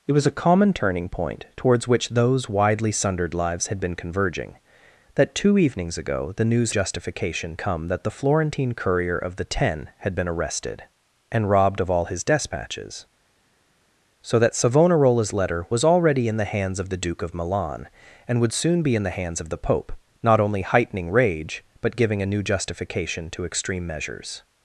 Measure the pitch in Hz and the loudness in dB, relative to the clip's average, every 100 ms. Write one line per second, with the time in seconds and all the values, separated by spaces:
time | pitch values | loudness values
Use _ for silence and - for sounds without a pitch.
0 | - 143 139 - 170 180 208 180 101 90 | 2 2 2 2 4 6 4 2 0 0
1 | 87 - 78 53 - - 127 120 120 117 | -4 -4 -4 -6 -14 -2 2 2 4 0
2 | - 120 120 131 123 98 104 107 110 - | 2 2 2 2 0 2 2 2 0 0
3 | 104 90 87 85 85 87 - 98 92 87 | -2 0 -2 -2 -2 -2 -4 -4 -4 -4
4 | 85 92 95 78 52 - _ _ _ _ | -6 -2 -2 -2 -10 -14 _ _ _ _
5 | _ - 139 - 202 202 151 95 85 82 | _ 0 0 2 4 4 4 0 -8 -6
6 | 71 67 71 - 113 117 117 107 90 87 | -4 -4 -4 0 2 2 2 0 -2 -4
7 | 90 - 92 80 85 80 - 85 82 90 | -8 -6 -4 -4 -8 -6 -4 -2 -2 -4
8 | 107 - 139 156 156 143 127 117 - 90 | -4 -2 0 2 0 -2 -4 -2 0 0
9 | 87 87 90 95 90 - 127 78 - _ | 0 -2 -4 -6 -6 0 0 -2 -10 _
10 | 104 90 90 85 73 - 60 52 - _ | -6 -2 -2 -2 -4 -4 -8 -10 -16 _
11 | _ _ _ 117 101 98 98 98 90 90 | _ _ _ -2 2 4 4 2 0 0
12 | 85 90 - 151 - 73 55 - 50 - | 0 -4 0 0 0 -8 -8 -12 -12 -16
13 | - _ _ _ _ _ _ _ _ _ | -18 _ _ _ _ _ _ _ _ _
14 | _ _ - 117 113 - 123 135 175 165 | _ _ -2 2 2 2 2 6 6 6
15 | 135 120 104 101 90 85 85 117 156 180 | 4 4 0 0 0 -2 -2 0 4 4
16 | 165 135 113 110 101 104 95 95 92 92 | 4 2 0 0 -2 -2 -2 -2 -4 -4
17 | 87 85 85 87 85 98 82 60 - _ | -4 -4 -6 -6 -2 -2 -2 -8 -12 _
18 | - - - 120 117 - 156 175 147 110 | -20 -18 -2 2 2 2 0 2 2 0
19 | 95 98 87 85 80 82 - 117 - - | 0 -4 -6 -6 -8 -6 0 0 -2 -14
20 | _ _ 113 110 104 101 95 123 120 101 | _ _ 4 4 4 0 2 2 2 -4
21 | 85 107 120 78 78 - _ _ 120 - | 0 2 2 0 -8 -12 _ _ -4 0
22 | 110 104 98 104 98 98 - - - 101 | 0 0 -2 -2 -2 -2 -4 -8 -6 -6
23 | 80 - 82 - 87 - - 92 87 76 | -6 -8 -8 -8 -6 -4 -4 -4 -4 -6
24 | - 50 - - _ _ | -8 -10 -12 -16 _ _